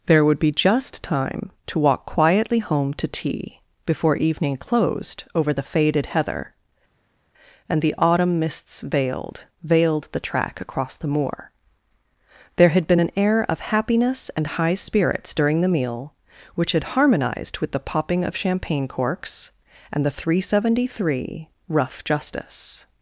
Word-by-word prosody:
There 155 -3 +7
would 150 0 +3
be 155 -2 +3
just 210 - +2
time 140 +4 -3 0.2
to 165 - -2
walk 145 -3 +3
quietly 200 +9 +3
home 145 -9 -1
to - - -2
tea, - - -4 0.2
before 160 -2 +2
evening 155 -3 -1
closed 225 - -1
over 150 -2 +2
the 140 0 -4
faded 150 -1 +1
heather, - - -3 1.1
and 155 -2 0
the 155 -1 +2
autumn 175 0 +3
mists 160 -3 -1
veiled 130 -3 -3 0.2
veiled 165 -2 +2
the - - -3
track - - -3
across 130 -1 -4
the 155 - -7
moor. 145 -2 -3 1.0
There 175 0 +8
had 180 -1 +1
been 175 -1 +5
an 170 -1 +1
air 215 +3 +3
of 160 - -2
happiness 235 +4 +1
and 155 -1 -1
high 165 +2 0
spirits 200 0 +1
during 150 +1 +2
the 180 - +2
meal 130 -4 -2 0.4
which' 170 0 0
had 160 -4 +1
harmonized 275 0 +2
with - - -4
the - - -2
popping 175 +3 -2
of - - -4
champagne 175 -7 -2
corks, 125 -1 -3 0.4
and 145 0 -1
the - - +2
three 165 +4 -1
hundred 185 - +1
seventy 230 -1 +1
three 155 +3 -4 0.2
Rough 150 -6 -1
Justice. 150 -1 -3
160 Hz, 155 wpm, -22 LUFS, 150-185 Hz, 1.1 s, There